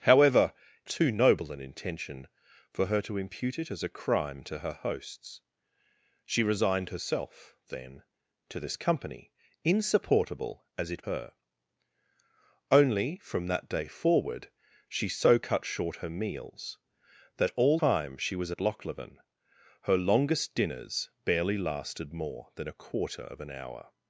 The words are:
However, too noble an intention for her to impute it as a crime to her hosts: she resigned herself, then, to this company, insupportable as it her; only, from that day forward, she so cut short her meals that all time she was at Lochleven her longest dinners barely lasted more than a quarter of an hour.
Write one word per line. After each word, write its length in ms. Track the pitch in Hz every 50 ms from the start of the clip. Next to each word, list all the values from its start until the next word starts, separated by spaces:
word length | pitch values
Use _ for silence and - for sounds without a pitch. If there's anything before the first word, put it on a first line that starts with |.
However, 520 | - 131 127 135 147 143 123 117 95 82 _ _ - - - _ _
too 280 | - - - 170 135
noble 400 | 107 101 123 131 107 80 82 73
an 80 | 73 69
intention 680 | 67 67 71 - - 95 82 80 - - 71 65 67 - _ _ _ _ - - _ _
for 140 | _ - 95
her 140 | 90 107 107
to 160 | 101 - 107 98
impute 400 | 95 98 - - 123 127 - -
it 120 | 165 -
as 140 | 101 82 92
a 100 | 87 _
crime 480 | - - - 120 92 78 71 69 69
to 160 | - - 78 76
her 140 | - 80
hosts: 720 | 73 - - 110 80 67 - - - - - - - - _ _ _ _ _ _ _ _ _ _ _ _ _ _ _ _ _
she 160 | - - 120
resigned 480 | 113 104 107 98 110 98 95 95 92 -
herself, 640 | 92 85 - - 156 120 73 - - - - - _ _ _ _
then, 340 | - 64 64 65 67 69 _ _ _ _ _ _ _ _ _ _
to 100 | - 87
this 180 | 71 71 -
company, 540 | - - 175 170 - - 76 65 58 - _ _ _ _ _ _ _ _
insupportable 1000 | 160 185 220 208 - - 190 - - 139 104 85 - 80 65 64 57 52 _ _ _ _
as 140 | - 87 82
it 160 | 87 - - 104
her; 240 | 90 67 58 - _ _ _ _ _ _ _ _ _ _ _ _ _ _ _ _ _ _ _ _ _ _ _ _ _ _ _ _
only, 460 | 131 143 147 135 110 98 107 135 175
from 300 | - _ - - 95 87
that 200 | 90 90 - -
day 200 | _ 92 82 78
forward, 640 | 76 - - - 165 170 143 85 67 62 64 - - _ _ _ _ _ _ _
she 220 | _ - - - 92
so 300 | - - - 139 120 120
cut 260 | - - 113 92 -
short 300 | - - - 90 82 -
her 140 | - - 82
meals 680 | 80 90 110 104 76 65 62 - _ - - - - _ _ _ _ _ _ _ _ - - _ _
that 140 | - 98 92 _
all 240 | - 123 139 156
time 400 | 160 165 135 104 82 73 69 67
she 180 | - - - 95
was 160 | 90 90 85
at 100 | 87 -
Lochleven 600 | 92 107 104 - - 82 73 69 62 - - _ _ _ _ _ _ _ _ _ _ - _ _
her 160 | _ - 95
longest 580 | 92 90 92 104 123 143 139 160 - - - _
dinners 560 | - 104 82 67 62 55 52 - - - - _ _ _
barely 320 | - 87 85 85 95 104
lasted 540 | 101 90 80 73 71 71 - - - 82 73
more 380 | 80 82 78 73 65 60 58 _ _
than 120 | - 78
a 120 | 76 - -
quarter 420 | - - - 113 87 73 - -
of 180 | - - 69 73
an 120 | 73 73
hour. 400 | 67 65 65 62 60 55 50 - _ _ _